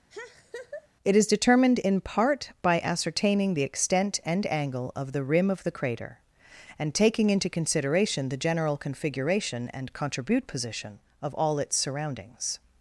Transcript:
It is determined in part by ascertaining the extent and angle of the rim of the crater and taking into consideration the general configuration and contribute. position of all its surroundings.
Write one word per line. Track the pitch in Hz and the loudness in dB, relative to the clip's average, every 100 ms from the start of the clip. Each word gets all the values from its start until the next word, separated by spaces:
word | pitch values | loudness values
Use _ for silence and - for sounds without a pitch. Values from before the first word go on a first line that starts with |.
| _ - 480 - _ 480 - 605 _ _ | _ -16 -16 -18 _ -16 -12 -14 _ _
It | - | 4
is | 202 202 | 4 4
determined | 214 - 247 254 233 | 4 6 6 6 4
in | 196 190 | 2 0
part | - - 247 285 - - | 0 0 2 0 -6 -2
by | 180 170 | 0 2
ascertaining | 170 170 170 - 208 202 196 | 0 -2 -2 0 2 2 2
the | 165 | 0
extent | 135 - - 185 202 - | -2 -2 0 2 0 -4
and | - 180 208 | -2 -2 0
angle | 156 143 127 123 | -2 -2 -4 -6
of | - 135 | -6 -6
the | 143 | -4
rim | 135 165 196 | 2 2 2
of | 185 | 0
the | 175 | -4
crater | - 135 117 - - _ _ - - - - | -4 -4 -4 -10 -16 _ _ -20 -20 -20 -6
and | 151 | -4
taking | - 220 226 214 | 4 4 4 2
into | 196 180 | 2 0
consideration | 170 156 160 139 165 208 - 135 | -2 0 0 2 2 2 -2 -4
the | 135 | -2
general | 165 165 156 147 | 0 0 0 -2
configuration | 147 131 156 135 135 202 - 120 120 | -6 -4 -4 -2 0 0 -2 -6 -6
and | 131 131 | -8 -10
contribute. | - 143 - 123 247 - | -6 -4 -4 0 0 0
position | 139 117 104 110 104 _ _ | -8 -6 -8 -12 -16 _ _
of | 143 | -8
all | - 156 147 | -2 0 0
its | 135 - | -2 -2
surroundings. | 143 139 151 123 98 - - - _ _ | -2 -4 -6 -8 -12 -10 -8 -8 _ _